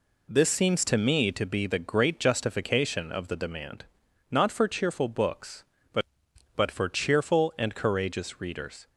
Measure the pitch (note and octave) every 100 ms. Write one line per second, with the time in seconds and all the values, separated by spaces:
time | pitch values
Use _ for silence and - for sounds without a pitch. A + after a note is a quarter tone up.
0 | _ _ - A#2 D#3+ - F#3 F3+ - A#2
1 | A2 D#3 G2+ - G2 G#2 G2+ F#2 E2 G#2+
2 | C3 E3 C3 B2 A#2+ - - B2 C#3+ -
3 | D#2+ D#2+ F2+ E2+ F2 E2 C#2+ - - _
4 | _ _ _ C3 G3+ - G#3+ - F#3 -
5 | B2+ A2+ G2 - - - _ _ _ A#2
6 | - _ _ _ _ - G#2 - F#2 -
7 | - D3 - E3 D#3+ - A2 - A2+ G2
8 | F#2+ F#2 F2 - F2+ D#2+ C#2+ - -